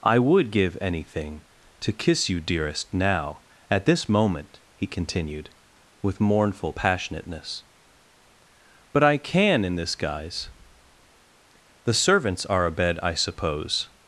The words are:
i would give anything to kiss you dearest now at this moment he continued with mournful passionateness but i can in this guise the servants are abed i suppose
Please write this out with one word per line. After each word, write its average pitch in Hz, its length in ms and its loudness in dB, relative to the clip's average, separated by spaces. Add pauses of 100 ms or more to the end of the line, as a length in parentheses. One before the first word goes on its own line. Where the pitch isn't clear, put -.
i 113 160 4
would 135 320 2
give 95 300 0
anything 78 600 -6 (360)
to - 140 -4
kiss - 360 0
you 87 120 -2
dearest 78 520 -4
now 92 480 0 (280)
at 98 160 2
this - 240 2
moment 104 520 0 (140)
he 101 120 -6
continued 78 640 -6 (500)
with 95 180 -2
mournful 104 540 2
passionateness - 920 -4 (1300)
but 143 100 6
i 147 140 6
can 170 480 2
in 87 100 0
this 82 200 -4
guise 76 540 -6 (1300)
the 120 100 0
servants 131 520 2
are 92 220 2
abed 85 340 0
i 87 140 -2
suppose - 720 -4 (200)